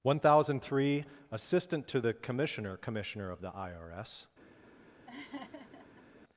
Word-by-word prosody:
One 140 +4 +4
thousand 150 -2 +7
three 140 +1 +2 0.3
Assistant 170 +5 0
to 135 - +1
the 115 -2 +1
Commissioner 120 -8 -3
Commissioner 105 -4 -6
of 90 0 -12
the 95 - -8
I 95 -2 -9
R 85 0 -15
S. 100 +5 -10
120 Hz, 125 wpm, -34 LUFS, 95-145 Hz, 0.3 s, thousand